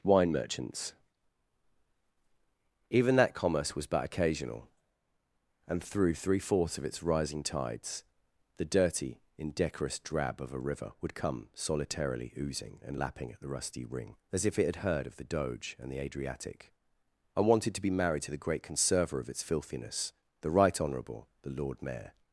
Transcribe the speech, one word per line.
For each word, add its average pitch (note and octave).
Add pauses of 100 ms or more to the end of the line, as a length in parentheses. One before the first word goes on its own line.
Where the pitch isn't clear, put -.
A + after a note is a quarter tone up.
Wine F#2
Merchants. - (2000)
Even B2
that B2
commerce D#2
was D2
but D2+
occasional, C2+ (1000)
and F2
through F2+
three F#2+
fourths F2
of C#2
its -
rising D#2
tides B1 (540)
the F2
dirty E2 (160)
indecorous D2+
drab C#2+
of C2
a C2
river C2
would E2+
come B1
solitarily C#2
oozing C2
and C#2
lapping C2+
at -
the C#2
rusty C2
ring, A1+ (180)
as G2
if G#2
it G2
had E2+
heard E2
of A#1+
the B1+
Doge B1+
and B1+
the C2+
Adriatic, C2+ (600)
and G#2
wanted A2
to G#2
be G2+
married F2
to -
the D2
great D#2
conserver D#2+
of A#1+
its -
filthiness, C2 (300)
the D#2
Right F#2
Honourable A#1+ (160)
the C#2
Lord C2+
Mayor. A#1+ (200)